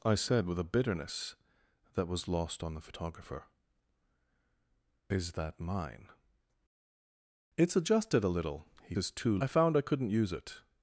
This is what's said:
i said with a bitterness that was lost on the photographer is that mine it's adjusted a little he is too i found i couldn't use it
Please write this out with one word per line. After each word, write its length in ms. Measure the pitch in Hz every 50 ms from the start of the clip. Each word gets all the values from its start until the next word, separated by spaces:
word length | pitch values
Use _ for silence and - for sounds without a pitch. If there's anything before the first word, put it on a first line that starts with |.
| _
i 120 | 110 107
said 320 | 95 - - 127 117 92
with 100 | 87 87
a 60 | 87 87
bitterness 720 | 85 - 117 131 131 92 80 71 - - - - - - _ _ _ _ _ _ _ _ _ _ _ _
that 140 | - 90
was 200 | 82 90 85 -
lost 360 | - 87 85 85 82 - - 85
on 100 | 82 80
the 80 | 76
photographer 640 | - - - - 85 82 78 - - - 67 69 - _ _ _ _ _ _ _ _ _ _ _ _ _ _ _ _ _ _ _ _ _ _ _ _ _ _ _ _ _ _ _ _ _
is 240 | 98 95 87 85 -
that 260 | 90 80 80 - _
mine 500 | 85 85 98 98 82 69 55 - 101 - - _ _ _ _ _ _ _ _ _ _ _ _ _ _ _ _ _ _ _ _ _ _ _ _ _ _ _ _
it's 180 | - 170 170 -
adjusted 480 | 190 165 - 220 220 214 - - 120 101
a 60 | 92
little 360 | 87 87 80 78 71 76 - _ _ - -
he 120 | - -
is 140 | 101 90 -
too 260 | _ - - 117 104 92
i 60 | 92
found 300 | 135 - 160 165 165 156
i 40 | 147
couldn't 300 | 139 - 147 135 131 101
use 220 | 104 113 110 90
it 300 | 85 - _ - - - _ _ _ _